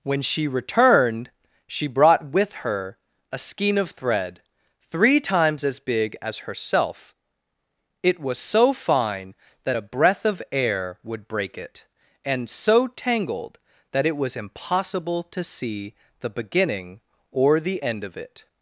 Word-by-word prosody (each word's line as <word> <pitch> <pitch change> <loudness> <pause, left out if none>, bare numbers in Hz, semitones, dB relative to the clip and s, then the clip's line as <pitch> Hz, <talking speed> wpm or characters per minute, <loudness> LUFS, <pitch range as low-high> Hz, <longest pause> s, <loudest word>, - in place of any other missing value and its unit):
When 140 0 -2
she 150 +3 +2
returned 130 - +3 0.4
she 150 - -2
brought 150 +2 +5
with 200 +4 +1
her 95 -1 -5 0.3
a - - -6
skein 205 0 0
of 195 -3 -1
thread, 90 -8 -3 0.5
three 235 - +5
times 160 - +1
as 140 -3 -1
big 110 -4 -2
as - - -5
herself; - - -1 0.9
it 180 -1 +2
was 130 -4 -1
so 240 +5 +6
fine 105 - -2 0.3
that 130 -2 -1
a 115 - -2
breath 135 - +1
of 210 -4 0
air 95 -8 -2
would 110 -2 -10
break 105 -4 -5
it, - - -12 0.4
and 130 -4 -3
so 230 - +5
tangled 235 -6 -4 0.3
that 135 +3 +1
it 160 - 0
was 130 -3 -3
impossible 175 - -3
to 175 +1 -8
see 105 -9 -2 0.3
the 120 - -5
beginning 110 - -2 0.3
or 140 +4 +4
the 185 +4 -5
end 115 -3 -4
of - - -11
it. 450 -1 -13
140 Hz, 145 wpm, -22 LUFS, 115-185 Hz, 0.9 s, so